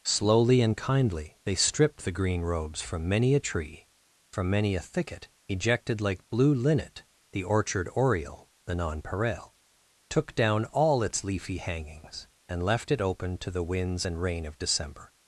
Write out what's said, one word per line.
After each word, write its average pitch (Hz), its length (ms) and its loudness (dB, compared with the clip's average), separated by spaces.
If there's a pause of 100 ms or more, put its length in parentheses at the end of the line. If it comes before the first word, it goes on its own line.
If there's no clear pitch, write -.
Slowly 117 580 4
and 110 140 4
kindly 107 680 0
they 101 80 0
stripped - 520 0
the 98 60 -2
green 90 300 0
robes 80 400 -4
from 82 260 -4
many 120 280 4
a 143 40 2
tree, 80 460 -6 (480)
from 95 160 0
many 101 240 2
a 90 60 -2
thicket - 500 -6 (180)
ejected 110 540 0
like 98 280 -2
blue 135 260 4
linnet, 127 480 0 (300)
the 95 100 -4
orchard 104 500 2
oriole, 110 560 0 (160)
the 87 100 -2
nonpareil, 87 800 -4 (540)
took - 280 -2
down 110 300 2
all 143 360 2
its - 220 -4
leafy 95 320 -4
hangings 78 720 -10 (160)
and 87 160 -4
left 107 300 0
it 135 80 0
open 92 380 -2
to - 120 -8
the 87 140 -2
winds 90 420 -2
and 82 160 -4
rain 85 260 -2
of 78 120 -12
December. - 560 -6 (140)